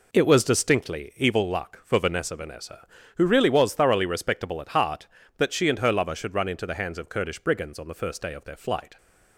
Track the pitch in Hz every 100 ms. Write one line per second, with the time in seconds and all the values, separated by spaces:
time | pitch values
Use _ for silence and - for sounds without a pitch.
0 | _ 185 143 139 - 117 - 131 - 80
1 | 71 - 127 107 92 90 - - _ 107
2 | 87 87 82 78 78 62 - - _ -
3 | - - 175 247 202 139 117 - 143 101
4 | 90 85 - - 95 82 73 160 90 76
5 | - _ _ _ 143 - 165 117 120 101
6 | 87 80 104 98 95 87 92 85 92 82
7 | 78 107 85 78 - 139 76 73 80 80
8 | 95 - 85 73 - 76 - 104 - -
9 | _ _ _